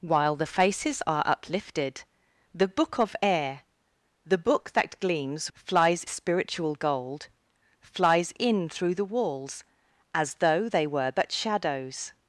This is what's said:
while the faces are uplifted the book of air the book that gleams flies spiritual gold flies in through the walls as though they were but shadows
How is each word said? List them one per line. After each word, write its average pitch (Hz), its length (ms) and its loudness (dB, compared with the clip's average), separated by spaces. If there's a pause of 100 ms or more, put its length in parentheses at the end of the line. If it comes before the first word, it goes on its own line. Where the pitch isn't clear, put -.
while 151 340 4
the 156 120 -2
faces 202 580 0
are 156 220 0
uplifted 151 760 -4 (500)
the 185 120 4
book 294 300 0
of 233 240 0
air 151 400 0 (640)
the 175 140 2
book - 320 0
that - 280 0
gleams 156 560 -4
flies 170 540 2
spiritual 170 680 -4
gold 139 520 -4 (540)
flies 175 580 2
in 208 300 0
through 180 240 -2
the 196 160 -4
walls 156 540 -6 (500)
as 156 220 -2
though 175 340 2
they 160 160 2
were 139 260 -2
but - 180 0
shadows 147 840 -4 (160)